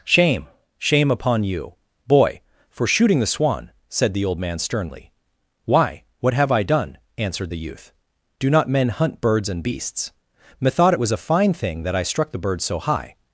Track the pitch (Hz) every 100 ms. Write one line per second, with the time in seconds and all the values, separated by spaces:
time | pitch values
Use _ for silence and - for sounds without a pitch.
0 | - - 175 104 - _ _ _ - 147
1 | 143 120 127 113 98 87 - _ _ _
2 | - 143 101 - _ _ _ - 120 -
3 | 226 160 107 - 151 80 58 _ _ -
4 | 117 98 98 87 90 85 - 113 85 65
5 | - _ _ _ _ _ - 143 127 -
6 | _ _ 123 127 139 117 95 147 82 -
7 | _ - 104 - 90 85 78 - - _
8 | _ _ _ _ 135 156 135 135 127 104
9 | 160 - 117 110 101 87 80 67 - -
10 | - _ _ _ - _ 131 - 175 175
11 | 113 110 - 165 202 170 95 80 82 90
12 | 87 - 156 101 95 90 - 87 147 117
13 | 60 _ _